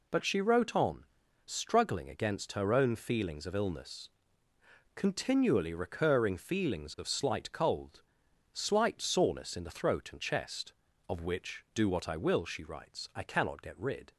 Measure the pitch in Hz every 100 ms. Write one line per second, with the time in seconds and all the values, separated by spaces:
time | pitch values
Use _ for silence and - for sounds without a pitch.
0 | _ 165 - 196 202 240 233 190 117 65
1 | - _ _ _ - - - 226 233 95
2 | 67 65 110 101 - 104 98 123 131 110
3 | - 117 92 76 82 98 101 76 62 -
4 | - _ _ _ _ _ - - _ -
5 | 196 190 - 269 247 113 82 85 90 -
6 | 139 135 110 92 - 190 170 82 73 -
7 | 87 - 139 104 - - 160 85 69 -
8 | _ _ _ _ _ - - 208 226 -
9 | - - 143 67 67 90 85 - 165 92
10 | - 69 - 139 - - - _ _ _
11 | - 92 82 90 - - _ - 107 90
12 | - 80 139 160 82 - 76 73 - -
13 | - - - 175 104 71 - 76 123 117
14 | -